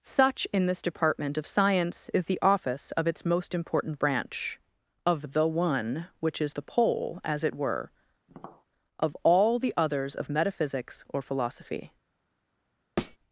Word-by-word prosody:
Such 265 -1 +3
in 190 -2 +3
this 180 0 0
department 155 -4 0
of 155 0 -2
science 190 -4 +2
is 180 - +3
the 185 +2 -1
office 160 -10 +2
of 165 0 0
its 165 +1 -2
most 175 +1 +1
important 160 -3 -1
branch 135 -4 -1 0.5
of 150 -5 +1
the 155 +1 +4
one 160 -2 0
which 160 -1 -1
is 150 -1 -1
the 145 - -6
pole, 185 -1 +1
as 150 0 -2
it 155 - 0
were, 145 -1 -2 1.1
of 155 -1 0
all 205 +8 +6
the 250 0 0
others 140 -4 0
of - - -6
metaphysics 150 -5 -1
or 140 - -3
philosophy. 130 -3 -5
160 Hz, 145 wpm, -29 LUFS, 145-180 Hz, 1.1 s, all